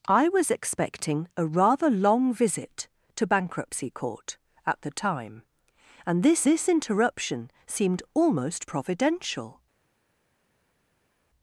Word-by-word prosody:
I 195 - +6
was 360 -3 +2
expecting 160 - -2
a 170 - 0
rather 200 - +4
long 225 +5 +3
visit 230 -1 -2 0.3
to 225 - 0
Bankruptcy 195 -4 -2
Court - - -8 0.3
at - - -1
the - - -7
time, 110 0 -5 0.6
and 175 0 +1
this 315 -3 +5
this 315 +4 +3
interruption 215 - 0 0.2
seemed 185 -4 -1
almost 250 - +1
providential. 265 - -3
210 Hz, 105 wpm, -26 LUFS, -, 0.6 s, I